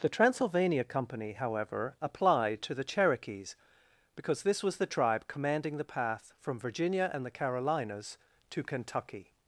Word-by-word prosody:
The 155 - +3
Transylvania 185 - +4
Company, 120 -4 -4
however, 110 -4 -3
applied 110 -2 +3
to - - -3
the 135 -1 -3
Cherokees, 115 - +1 0.6
because - - -2
this 200 +1 +2
was 190 -2 +1
the 190 - +1
tribe 110 -6 +2
commanding 150 +1 -1
the 150 - -2
path 110 -6 -3
from 145 -4 -4
Virginia 175 - 0
and 140 -3 -4
the 125 - -7
Carolinas 125 -6 -2 0.3
to - - -3
Kentucky. - - -6
135 Hz, 145 wpm, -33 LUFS, 115-175 Hz, 0.6 s, Transylvania